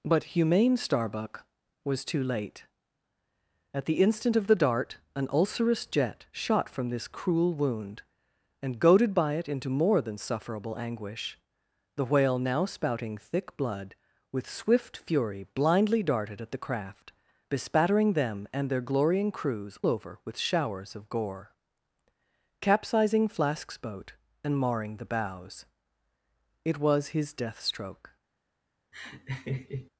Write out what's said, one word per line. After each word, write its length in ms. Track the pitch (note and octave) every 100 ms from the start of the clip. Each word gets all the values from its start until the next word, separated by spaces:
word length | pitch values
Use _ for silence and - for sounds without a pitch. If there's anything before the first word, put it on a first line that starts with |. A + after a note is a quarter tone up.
But 320 | D3+ D#3+ -
humane 420 | E3+ D#3+ F3+ B3 B3
Starbuck 680 | - B2 A2+ A2 A2 - _ _ _ _
was 200 | C#3 C3+
too 200 | - D3+
late. 420 | C3 A#2 G#2 - - _ _ _ _ _ _ _ _ _ _
At 120 | C#3
the 140 | C3+ D#3
instant 360 | F#3+ G#3+ B3
of 120 | A3 G3+
the 80 |
dart 420 | G#3 C#3 A#2+ - - _
an 120 | C#3 C3+
ulcerous 540 | C#3+ G3 - A#3 A#3
jet 400 | - D#3 A#2+ - -
shot 360 | - - G#3+ -
from 220 | - B2
this 180 | A#2+ -
cruel 460 | - - E3 F3
wound, 480 | D#3 C#3+ A2+ G2+ G#2+ _ _ _ _ _ _
and 160 | C3+ A#2
goaded 340 | E3 F#3+ A#3
by 220 | F3+ D3+
it 120 | D3+ D#3
into 220 | C#3 C3+
more 320 | C3+ F3 G3
than 160 | A#2 G#2
sufferable 600 | - A2 - A2 A2 A2+
anguish, 600 | A#2 A#2 G2+ A2+ - - _ _ _ _ _ -
the 80 |
whale 340 | A#2+ C#3+ C3+ B2+
now 260 | B2+ C3
spouting 520 | F#3+ - C#3+ A#2 A2 G#2+
thick 380 | - E3+ - -
blood, 360 | C3 G2 G2 - _ _ _
with 180 | C3 -
swift 480 | - - A#3+ - -
fury 480 | - D#3 A2 G2 F#2+
blindly 480 | - D3+ F3+ G#3 A3+
darted 400 | D#3+ A#2+ G#2 G2
at 80 | F#2
the 140 | C3
craft, 480 | - A#2 G2 - - _ _ _ _
bespattering 640 | C3+ - D#3 F3 G#3 G#3+
them 340 | D#3+ B2 G2+ G#2
and 200 | C#3 C#3
their 100 | C3
glorying 500 | B2 C3+ D3+ F#3 G#3
crews 460 | - D3 A2 G2+ - -
over 320 | A2+ F2 F2+
with 140 | - -
showers 580 | - E3+ C3 F#2+ G2+ G#2+
of 140 | A2
gore, 440 | A#2 G#2 F#2+ G#2+ _ _ _ _ _ _ _ _ _ _ _
capsizing 680 | G3+ G3+ - A3 G#3+ A3 A3
Flask's 480 | - D3 D3 - -
boat 360 | A#2 G2 - - _ _
and 160 | D3 C#3+
marring 380 | B2+ A#2 G#2+ G#2+
the 80 |
bows. 640 | A2 A#2 G2+ F#2 F#2+ - - _ _ _ _ _ _ _ _ _
It 140 | D#3+ D3
was 300 | D3 D3 C#3+
his 260 | D#3 D3
death 260 | - A#2 -
stroke. 560 | - - G2 F#2 - _ _ _ _ _ _ _ _ - - - - C3 - C3 - C#3 -